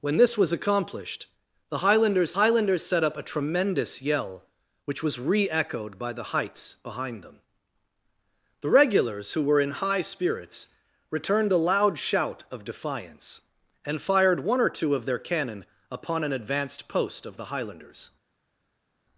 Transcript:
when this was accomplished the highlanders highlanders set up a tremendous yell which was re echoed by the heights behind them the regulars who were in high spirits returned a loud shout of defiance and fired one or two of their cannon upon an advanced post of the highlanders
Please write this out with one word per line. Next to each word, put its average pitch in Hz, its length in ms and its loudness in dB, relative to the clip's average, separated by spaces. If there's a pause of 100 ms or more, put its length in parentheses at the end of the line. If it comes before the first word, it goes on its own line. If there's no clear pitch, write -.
when 147 160 0
this 233 180 6
was 175 160 4
accomplished 170 760 -2 (420)
the 143 80 -6
highlanders 196 560 4
highlanders 208 540 2
set 170 180 2
up 151 140 0
a 147 80 -8
tremendous 156 800 -2
yell 120 400 -4 (420)
which 139 160 -4
was 139 200 -2
re 196 280 2
echoed 117 480 -4
by 120 160 -6
the 113 220 -8
heights - 480 -2
behind 120 400 -8
them - 160 -20 (1200)
the 143 80 -4
regulars 175 680 4
who 156 80 0
were 147 180 4
in 143 100 0
high 196 300 -2
spirits 127 680 -2 (420)
returned 202 440 0
a 180 40 4
loud 180 420 2
shout 156 520 0
of 110 140 -10
defiance 113 760 -6 (440)
and 147 140 -4
fired 190 420 4
one 233 160 2
or 220 100 4
two 147 240 0
of 123 120 0
their 123 140 -2
cannon 120 460 -4 (240)
upon 160 360 -4
an 143 80 -2
advanced 135 560 -4
post - 360 -2
of 98 120 -12
the 113 80 -10
highlanders 104 680 -10 (1080)